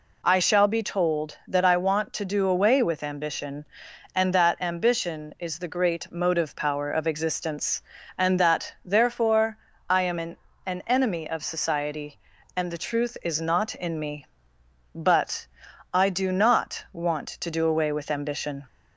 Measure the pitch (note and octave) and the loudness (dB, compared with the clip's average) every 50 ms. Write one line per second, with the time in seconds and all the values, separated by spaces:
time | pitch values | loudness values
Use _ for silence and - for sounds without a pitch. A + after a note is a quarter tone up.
0 | _ _ _ _ - - F#3 F#3+ F3+ - G#3+ G3+ G3+ G3+ G#3+ A3+ G#3+ - - G3+ | _ _ _ _ 2 2 2 4 4 4 6 6 6 6 4 0 -2 -2 0 2
1 | F3 D#3+ D#3 D3+ D#3 D3+ - - _ - F3+ F3+ F3+ F3+ F3+ F3+ F3+ F#3+ G3 G#3 | 2 2 2 0 -4 -6 -10 -18 _ 0 0 4 4 4 4 4 2 2 2 0
2 | G#3 - - - G3+ F3+ G3+ G3+ F#3+ F#3+ F#3 F3+ G3 G#3+ B3+ C#4 A#3+ E3+ D#3+ - | 0 -4 -6 -6 -4 -2 0 0 2 2 2 4 4 4 4 4 2 0 0 -2
3 | D3+ D3 D3 C#3+ D3+ D3+ - - D3 C#3+ C#3 D3 D3+ _ - - - - - - | -4 -6 -6 -4 -6 -6 -6 -6 -8 -8 -8 -10 -10 _ -20 -20 -20 -20 -20 -20
4 | - - _ F#3 F#3 F#3 F3+ F#3 F3 E3+ - - F3+ F3 E3+ E3+ F3+ A#3+ B3 - | -20 -6 _ 0 0 2 4 4 4 4 2 0 -4 -4 -4 2 2 2 2 2
5 | - F3+ D#3+ D3+ D3+ D3+ - _ F3 E3 - - F3+ E3 - F3 F3+ F3 E3+ E3 | -2 -4 -6 -6 -8 -12 -10 _ -8 -8 -6 -6 -8 -6 -2 0 0 0 0 -2
6 | - - - E3+ F3 F3+ F3+ E3+ E3 D3 - - D3+ D3 C#3+ C#3+ C#3+ D3 - D#3+ | -8 -10 -4 -2 0 2 2 2 0 -2 -4 -2 -2 -2 0 0 -2 -2 -2 -2
7 | D3 D#3+ D3+ D#3 D#3+ D#3+ - - - E3 D3+ D3 - - - - _ - - - | -2 -2 -2 -2 -2 -4 -4 -4 -4 -6 -4 -4 -4 -6 -6 -6 _ -18 -20 -20
8 | - - - - F#3 F#3 F#3 F3+ F3+ E3+ E3 - - - - _ _ F3+ F#3+ G#3+ | -20 -16 -4 -2 2 2 4 4 4 4 4 2 -2 -10 -16 _ _ 0 2 2
9 | A#3+ A#3+ - - A3+ A3 A3 A3 A3 A3 A3 _ _ _ _ _ _ - F#3 F#3 | 2 2 2 0 2 4 4 4 2 0 -2 _ _ _ _ _ _ 0 0 2
10 | F#3 F3+ F3 E3+ E3 E3+ - _ _ _ _ _ _ F#3+ F#3 F3+ - - B3 C4 | 2 0 -2 -4 -4 -6 -8 _ _ _ _ _ _ -6 -6 -6 -2 0 2 2
11 | C4 A3+ F3+ E3 D#3+ - E3 D#3+ - - - - - - D#3 D3 D3 D3+ D3 D#3 | 2 2 0 -4 -4 -6 -6 -6 -6 -8 -6 -4 -2 -2 0 0 -2 -2 -4 -6
12 | D3 D3 - _ _ - _ _ _ _ _ F3+ F3+ F3 E3 E3 - - - A3+ | -10 -10 -14 _ _ -20 _ _ _ _ _ -4 -4 -4 -4 -6 -6 -2 0 0
13 | A#3+ A#3 - - - E3+ D3+ D#3 E3 E3 E3 F3+ G#3+ - - - F3+ E3+ E3 D#3 | 0 0 -4 -6 -6 -4 -4 -2 0 0 0 0 0 -2 -6 -6 -6 -4 -4 -4
14 | D3+ D3 D3 D3 - _ _ _ _ _ _ _ _ _ _ _ _ _ _ E3 | -4 -6 -8 -10 -14 _ _ _ _ _ _ _ _ _ _ _ _ _ _ -2
15 | D#3 F#3 F3 D#3 - - - - - _ _ _ - - - - - _ - F#3 | 2 2 4 4 2 -2 -6 -10 -12 _ _ _ -20 -20 -20 -20 -16 _ 2 2
16 | F#3+ G3+ F3+ F#3+ F#3+ F#3 F#3 F#3 G#3 A#3+ A#3+ D3+ - - - - - - - F3 | 2 2 2 -2 -2 0 2 2 4 4 4 2 0 -4 -12 -14 -14 -14 -10 -4
17 | E3+ E3+ D#3+ D3 - - - - - F3 D#3+ E3 D#3+ D#3+ D#3+ D#3+ D#3 D3+ D3 D3+ | -2 -2 -2 -2 -4 -10 -12 -8 -8 -4 -2 0 2 2 2 2 0 0 -2 -4
18 | C#3+ - D3 C#3+ C#3+ D3 C#3+ - - D3 C#3+ C#3 C#3 - _ _ _ _ _ | -2 -4 -4 -2 -2 -4 -4 -4 -6 -6 -6 -8 -10 -16 _ _ _ _ _